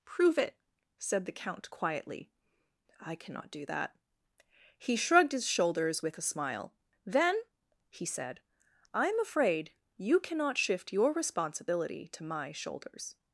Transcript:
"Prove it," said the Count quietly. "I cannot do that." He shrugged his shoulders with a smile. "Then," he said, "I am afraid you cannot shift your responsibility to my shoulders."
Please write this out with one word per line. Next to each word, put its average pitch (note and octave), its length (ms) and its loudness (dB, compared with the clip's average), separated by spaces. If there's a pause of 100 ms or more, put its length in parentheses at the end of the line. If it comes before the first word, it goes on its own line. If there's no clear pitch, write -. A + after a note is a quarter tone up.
"Prove F4 320 6
it," - 200 0 (400)
said F#3+ 280 0
the F3+ 80 -6
Count - 380 -8
quietly. - 600 -4 (680)
"I E3 140 -8
cannot - 360 -12
do C#3+ 160 -10
that." D3+ 300 -4 (800)
He A#3+ 180 0
shrugged E4 360 6
his C4 140 -2
shoulders E3 580 0
with D#3 160 -4
a E3 40 -8
smile. C3+ 520 -4 (300)
"Then," E4+ 360 2 (500)
he - 140 -8
said, - 360 -8 (520)
"I C4 160 2
am A4 120 0
afraid F#3+ 520 2 (240)
you B3+ 220 4
cannot D4+ 400 0
shift - 340 0
your A3+ 200 4
responsibility E3+ 960 -2
to - 140 -14
my D#3 300 -6
shoulders." - 600 -10 (200)